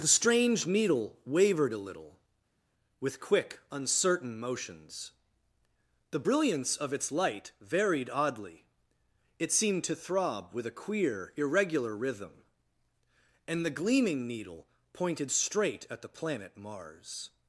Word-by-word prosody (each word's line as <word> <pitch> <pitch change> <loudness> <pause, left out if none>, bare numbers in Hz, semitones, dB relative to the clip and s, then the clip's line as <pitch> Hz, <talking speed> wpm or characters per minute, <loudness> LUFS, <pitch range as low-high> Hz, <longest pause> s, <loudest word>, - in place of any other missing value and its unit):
The 160 +1 +9
strange 235 -1 +4
needle 175 - +1
wavered 160 - +4
a 110 -3 -6
little, 80 -6 -15 0.8
with - - -4
quick, - - 0
uncertain 135 -2 +1
motions. 90 -10 -8 1.0
The - - -4
brilliance 235 - +2
of 145 -1 -5
its 140 - -1
light - - -2
varied 145 - 0
oddly; 110 - -3 0.7
it 165 -1 -2
seemed 185 -1 +4
to 160 - -2
throb 160 - -3
with 120 -1 -5
a 115 - -12
queer, 205 -1 -2
irregular 145 - +1
rhythm. 100 - -7 1.0
And 165 0 -2
the 160 - -1
gleaming 180 - +2
needle 105 -9 -10 0.3
pointed 155 -6 -3
straight 210 0 +1
at - - -11
the - - -16
planet 145 - -7
Mars! 100 -6 -12
145 Hz, 125 wpm, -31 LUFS, 110-180 Hz, 1.0 s, The